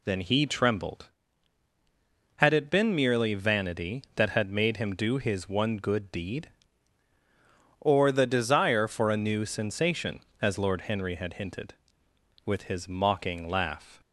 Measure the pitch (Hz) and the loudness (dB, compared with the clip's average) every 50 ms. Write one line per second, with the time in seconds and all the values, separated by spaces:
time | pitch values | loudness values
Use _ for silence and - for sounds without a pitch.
0 | _ 104 95 95 90 85 120 143 147 135 - - 127 123 113 95 87 80 - _ | _ -2 -2 -2 0 2 2 2 2 0 0 2 2 2 2 0 -4 -8 -10 _
1 | - _ _ _ _ _ _ _ _ _ _ _ _ _ _ _ _ _ _ _ | -20 _ _ _ _ _ _ _ _ _ _ _ _ _ _ _ _ _ _ _
2 | _ _ _ _ _ _ _ - 151 147 151 151 139 147 - 190 220 226 196 151 | _ _ _ _ _ _ _ 2 4 4 4 2 0 2 2 2 2 2 2 2
3 | 135 127 120 117 117 110 104 98 95 107 107 104 95 90 85 87 87 85 113 135 | 2 4 4 2 2 0 0 0 2 2 2 2 0 -2 -4 -4 -6 -6 -6 -8
4 | - _ _ - 110 101 - 117 107 95 101 104 110 113 110 - 117 101 95 - | -10 _ _ 0 0 2 2 0 0 0 0 0 2 0 0 -2 -4 -4 -2 -2
5 | 110 110 127 139 - 120 101 95 - - 98 104 107 113 113 101 - 104 101 107 | -2 -2 -2 -2 -2 -2 -4 -4 -6 -2 -2 0 0 0 -2 -2 -2 -2 -2 -2
6 | 101 98 - 87 85 90 113 151 165 - _ _ _ _ _ _ _ _ _ _ | -2 -6 -8 -8 -6 -6 -8 -8 -10 -12 _ _ _ _ _ _ _ _ _ _
7 | _ _ _ _ _ _ _ _ _ _ _ _ _ _ _ _ - 156 143 139 | _ _ _ _ _ _ _ _ _ _ _ _ _ _ _ _ 2 4 4 6
8 | 139 139 135 135 131 123 131 123 113 110 143 156 196 170 120 107 110 110 - - | 4 4 4 4 2 4 2 0 2 2 2 4 4 2 2 2 0 -2 0 0
9 | 113 107 107 107 107 107 107 107 107 - - - 107 104 - - 165 175 160 - | 0 2 2 0 0 0 0 -2 -2 -4 -4 -6 -6 -6 -2 -2 0 0 0 -2
10 | - 95 - - _ _ _ _ - 104 90 98 98 98 92 87 - - 107 98 | -6 -8 -8 -10 _ _ _ _ -2 -2 0 0 0 0 0 -2 -2 -6 -4 -4
11 | 95 90 87 82 92 87 - - 104 90 - - - - - _ _ _ _ _ | -4 -6 -6 -6 -8 -10 -8 -8 -10 -8 -8 -12 -14 -14 -18 _ _ _ _ _
12 | _ _ _ _ _ _ _ _ _ 107 101 95 - - 98 87 - 92 90 92 | _ _ _ _ _ _ _ _ _ -4 -4 -4 -4 -6 -6 -6 -6 -8 -2 2
13 | 98 101 101 - - 95 87 85 82 82 90 95 90 80 76 - - - - - | 2 2 2 2 -2 -6 -6 -6 -6 -4 -2 -2 -2 -2 -6 -10 -14 -20 -20 -20
14 | _ _ | _ _